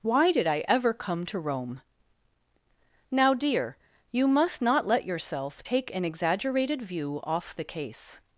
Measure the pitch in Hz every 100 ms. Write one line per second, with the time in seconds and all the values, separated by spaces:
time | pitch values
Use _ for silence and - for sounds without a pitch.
0 | 220 247 349 320 165 151 - 247 240 226
1 | - 170 175 190 151 135 123 131 _ _
2 | _ _ _ _ _ _ _ _ _ _
3 | _ 262 269 262 294 214 120 - _ _
4 | _ 247 269 277 339 - 233 285 - 233
5 | 180 165 - 147 139 - - 254 254 185
6 | 175 160 165 196 269 262 262 294 202 175
7 | 143 143 - 165 - - 151 170 135 -
8 | - - _